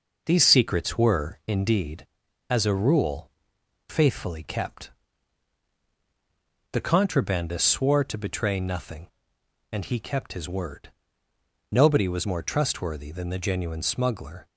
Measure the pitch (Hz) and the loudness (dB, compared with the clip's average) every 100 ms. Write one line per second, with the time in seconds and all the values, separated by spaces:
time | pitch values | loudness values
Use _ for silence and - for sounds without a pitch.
0 | _ _ - 175 - 135 110 87 - - | _ _ 0 2 6 6 6 0 -2 2
1 | 117 85 73 - - 98 98 107 78 80 | 4 4 0 -8 -4 0 2 0 0 -10
2 | - _ _ _ _ 120 107 98 113 160 | -16 _ _ _ _ 0 2 2 2 2
3 | 82 71 - _ _ _ _ _ - - | 2 -4 -10 _ _ _ _ _ -6 2
4 | 147 - 98 80 73 - 90 - - _ | 2 2 -8 -8 -8 -6 -6 -8 -20 _
5 | _ _ _ _ _ _ _ _ _ _ | _ _ _ _ _ _ _ _ _ _
6 | _ _ _ _ _ _ _ 120 - 175 | _ _ _ _ _ _ _ -4 2 2
7 | 202 - 98 90 85 85 - - 135 143 | 4 0 0 -2 -2 0 0 2 2 2
8 | 139 101 101 - 107 95 92 90 - 82 | 0 -4 -6 -2 -2 0 -2 -4 -6 -14
9 | 85 _ _ _ _ _ _ 107 - 120 | -14 _ _ _ _ _ _ -8 -4 -4
10 | - 139 - 90 85 92 82 71 - _ | -2 -6 -6 -10 -6 -4 -4 -8 -20 _
11 | _ _ _ _ _ _ _ 107 151 143 | _ _ _ _ _ _ _ 4 6 6
12 | 92 90 104 87 - 147 147 - 85 78 | 2 0 -2 -2 -2 -2 -2 -2 -4 -6
13 | 73 87 87 90 98 92 85 80 78 - | -8 -6 -4 -2 -2 -2 -2 -4 -4 -2
14 | 127 110 76 87 - | -2 -2 -10 -12 -16